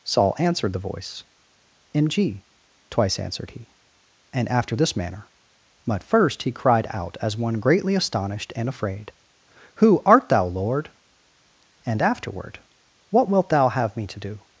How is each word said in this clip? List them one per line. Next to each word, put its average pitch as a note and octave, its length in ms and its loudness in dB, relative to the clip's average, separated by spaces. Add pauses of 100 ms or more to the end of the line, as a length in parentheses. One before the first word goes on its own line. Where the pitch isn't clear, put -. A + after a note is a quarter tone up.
Saul G2+ 340 2
answered E3 360 -2
the F#2+ 60 -6
voice; F#2 440 -10 (680)
in D#3 160 2
g C#3+ 340 -2 (460)
twice G2 300 0
answered - 320 -10
he - 160 -18 (680)
and A#2+ 160 0
after A#2+ 260 0
this D3+ 200 0
manner; F#2 320 -6 (600)
but G#2+ 160 -2
first G#3+ 400 2
he - 80 -2
cried A#2 400 2
out - 300 -8
as G#2+ 160 -2
one A#2 220 -2
greatly F3+ 360 2
astonished G#2 600 -4
and A#2 140 -4
afraid, G2+ 420 -8 (640)
'Who G#3+ 300 6
art A#3 240 6
thou, G2+ 160 4
Lord?' G2 440 -4 (960)
And A2 160 -2
afterward, - 580 -4 (500)
'What G#3+ 200 2
wilt F#3+ 200 2
thou C#3 200 4
have A2+ 280 -2
me G#2+ 100 -6
to - 120 -14
do G2+ 220 -10 (180)